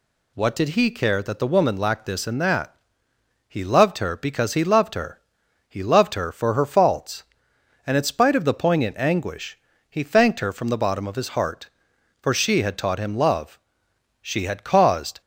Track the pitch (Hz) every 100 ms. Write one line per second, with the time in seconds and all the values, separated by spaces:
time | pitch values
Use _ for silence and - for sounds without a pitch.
0 | _ _ _ - 113 - 151 208 240 233
1 | 117 98 101 107 123 185 147 95 104 110
2 | - 92 - 120 180 139 71 _ _ _
3 | _ _ _ _ _ 107 92 139 208 -
4 | 92 87 143 139 117 156 170 220 214 -
5 | - - _ _ _ _ _ 101 95 175
6 | 208 101 85 - 117 113 139 202 165 78
7 | - - _ _ _ _ _ _ - 139
8 | 139 - 254 269 147 - 170 165 110 -
9 | 139 175 98 80 - - _ _ _ -
10 | 143 220 233 - 101 - 117 117 104 98
11 | 98 101 123 - 87 - - _ _ _
12 | _ _ - 127 - 202 104 95 98 95
13 | 107 107 156 87 76 - _ _ _ _
14 | _ _ - 107 92 101 - 190 165 85
15 | 73 -